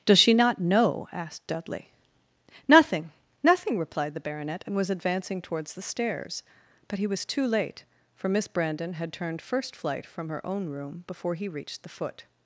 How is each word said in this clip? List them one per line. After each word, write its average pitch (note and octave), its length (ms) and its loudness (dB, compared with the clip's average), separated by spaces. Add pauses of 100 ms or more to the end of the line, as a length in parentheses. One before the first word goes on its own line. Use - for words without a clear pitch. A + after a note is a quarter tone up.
"Does G3+ 120 8
she - 160 8
not A#3+ 260 4
know?" F#3 520 4
asked E3+ 340 -10
Dudley. - 460 -8 (760)
"Nothing, F#3 440 6 (320)
nothing," E4 340 4
replied D#3 360 -2
the D#3 60 -6
baronet, D3+ 460 -6
and G3+ 100 -6
was F#3+ 140 0
advancing F#3 520 -2
towards D#3+ 320 -6
the F#3+ 80 -12
stairs; G3+ 640 -6 (440)
but G3 120 -6
he G3+ 80 0
was G3 180 -4
too C#4 200 -2
late, A3 380 -2 (340)
for - 100 -4
Miss G3+ 200 0
Brandon E3 460 -2
had E3 200 -6
turned E3 280 -6
first - 340 -4
flight C#3 300 -4
from D#3+ 240 -10
her D#3 160 -6
own F#3+ 220 -4
room C#3+ 400 -10
before F3 280 -6
he G3 120 -8
reached D3 360 -10
the D#3+ 60 -16
foot. - 340 -8 (220)